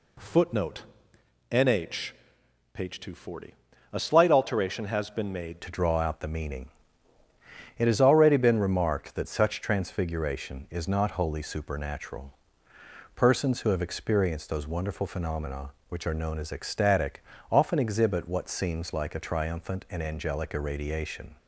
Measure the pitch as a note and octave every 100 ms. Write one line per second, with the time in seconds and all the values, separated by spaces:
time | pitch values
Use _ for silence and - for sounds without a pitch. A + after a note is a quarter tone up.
0 | _ - - E3 F3 A2 E2 - - _
1 | _ _ _ _ _ A#2+ C3+ G#2 E2 -
2 | - - _ _ _ _ _ - F#2 -
3 | - E2+ - E2+ D#2+ _ _ _ _ G#2
4 | - D#3+ F3 D3 - A#2 F#2+ - G2+ G#2+
5 | G2+ - G#2+ F#2 E2+ E2 - E2+ F2 E2
6 | D#2+ D#2+ D#2+ D#2+ D2+ C2 C2 _ _ _
7 | _ _ _ _ - - - - A#2 A2
8 | C3 D#3 D#3 C#3 B2 A2+ G2 F#2 E2 C#2+
9 | - - D2+ - G#2+ - - G#2 F2 -
10 | F2 E2 D2+ C2+ - C2+ - F2 E2+ G2
11 | G#2 - D#2+ D2+ D2+ D#2+ D2+ D2 D2 D2
12 | - A#1 C#2 _ _ _ _ - - -
13 | - - B2 B2 C3+ B2 A2+ F#2 F2 -
14 | - G#2 F#2 D#2 - D#2 D2 E2+ G2 -
15 | - F#2 E2 D#2 D2 C2+ C#2 _ _ A2
16 | - D#2+ D#2+ D#2 D2 C#2+ - - G2+ F#2+
17 | C#2+ - - - - A#2+ D#3 D#3+ A2+ G#2
18 | A2+ F#2 D#2 F2 - - F2+ E2 E2+ D#2+
19 | D2+ E2+ - E2 D#2+ E2 - F#2+ - F2
20 | D#2 D#2 D#2+ D2 D#2 D2+ D2 C#2+ D2 D#2
21 | D#2+ - - -